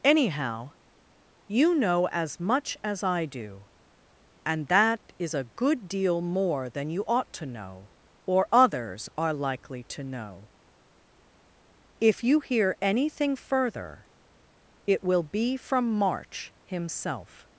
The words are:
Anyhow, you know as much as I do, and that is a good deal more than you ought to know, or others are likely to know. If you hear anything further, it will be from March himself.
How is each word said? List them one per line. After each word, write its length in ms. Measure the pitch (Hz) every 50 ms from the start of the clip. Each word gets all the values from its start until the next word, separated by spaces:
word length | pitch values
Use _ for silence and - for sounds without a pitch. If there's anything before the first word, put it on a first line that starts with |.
| -
Anyhow, 680 | 277 311 320 277 196 143 151 139 120 113 113 120 143 - _ _ _ _ _ _ _ _ _ _ _ _ _ _
you 280 | - 202 233 294 349 349
know 320 | 311 240 185 175 175 180
as 320 | - - 170 165 151 - -
much 360 | 170 196 233 285 - - - - -
as 200 | 214 208 180 208
I 220 | 185 180 175 165
do, 420 | 143 - 127 110 104 95 95 101 _ _ _ _ _ _ _ _ _ _ _ _ _ _ _ _
and 220 | 156 160 156 151
that 320 | 127 175 196 214 226 226 - _ - - _
is 140 | 175 156 -
a 100 | 143 131
good 440 | 113 _ - 240 277 311 247 208
deal 340 | 170 196 196 190 180 170 170
more 480 | 175 175 180 190 196 180 151 135 131 123
than 200 | - 143 143 151
you 160 | 160 180 214
ought 260 | - 240 254 - - -
to 120 | - 170
know, 460 | 135 120 113 98 95 95 95 98 - - _ _ _ _ _ _
or 220 | - 185 185 185 -
others 580 | - 247 262 220 - 127 117 104 92 110 - - _
are 160 | - 165 160 151
likely 500 | 139 143 135 131 127 - - 135 123 123
to 180 | _ - - 139
know. 460 | 135 131 123 110 104 95 87 104 - _ _ _ _ _ _ _ _ _ _ _ _ _ _ _ _ _ _ _ _ _ _ _ _ _ _ _ _ _ -
If 240 | 226 220 208 - -
you 160 | 240 285 311
hear 380 | - - 254 226 202 190 - _
anything 540 | - 196 202 240 285 302 - - 294 285 277
further, 720 | - - - 277 262 262 233 - 113 90 80 73 - - _ _ _ _ _ _ _ _ _ _ _ _ _ _ _ _
it 160 | - 196 - -
will 200 | 180 185 175 160
be 340 | 147 - 214 233 247 262
from 340 | 254 - - 269 254 247 233
March 640 | 220 208 202 190 139 - - _ - - - - _ _ _
himself. 840 | - 190 175 170 165 - - - 185 135 107 87 - - - - _ _